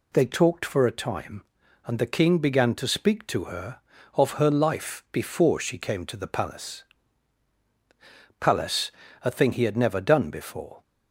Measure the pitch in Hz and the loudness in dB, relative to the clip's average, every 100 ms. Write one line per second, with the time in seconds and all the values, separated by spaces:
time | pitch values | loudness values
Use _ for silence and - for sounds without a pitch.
0 | _ 156 131 - 170 170 - 143 120 - | _ 2 2 4 2 2 -4 2 2 0
1 | 139 87 - 104 _ _ _ _ - 117 | -6 -8 -10 -16 _ _ _ _ -8 -4
2 | 120 - 160 175 147 131 120 113 127 - | -2 2 4 4 4 4 2 0 -2 0
3 | 208 214 - 110 82 87 92 - _ - | 0 0 -4 -6 -4 -8 -10 -14 _ -20
4 | - - 135 - 151 147 151 - - - | -6 2 2 4 2 4 0 -2 -8 -14
5 | _ 135 - - 165 80 - 123 - 101 | _ -6 -6 2 2 2 -4 -8 -6 -6
6 | 85 107 95 - 85 - - - _ _ | -6 -10 -6 -4 -4 -8 -16 -16 _ _
7 | _ _ _ _ _ _ _ _ _ _ | _ _ _ _ _ _ _ _ _ _
8 | - - _ _ - 98 80 - - _ | -20 -20 _ _ 0 2 0 -4 -6 _
9 | - - 123 - 131 117 113 104 117 98 | -20 -6 -6 2 2 4 0 2 0 0
10 | 92 151 78 76 - - 71 - _ _ | 4 2 2 -8 -12 -12 -14 -18 _ _
11 | _ | _